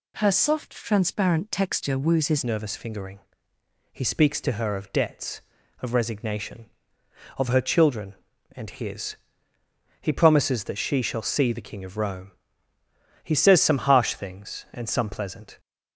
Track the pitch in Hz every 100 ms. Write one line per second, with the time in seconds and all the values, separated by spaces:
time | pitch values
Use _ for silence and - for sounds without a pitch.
0 | _ - 208 190 - 302 - - - 202
1 | 185 - 185 165 - - 190 - - 135
2 | 147 165 151 151 123 107 107 - 117 104
3 | 95 98 _ _ _ _ _ _ _ -
4 | 131 - 147 - - 107 110 98 98 139
5 | 113 - - - _ _ _ _ 123 120
6 | 113 107 110 107 - 113 110 _ _ _
7 | _ - - - 123 131 127 - 156 120
8 | 98 - _ _ _ - 110 - 107 98
9 | - - _ _ _ _ _ _ _ _
10 | - 131 165 151 - 123 - 101 - 139
11 | 123 117 - - 127 107 - 101 95 104
12 | 104 95 95 _ _ _ _ _ _ _
13 | _ _ - 151 202 185 - 139 139 131
14 | 117 - 95 95 101 - - 123 113 -
15 | 110 - 98 - 107 - _ _ _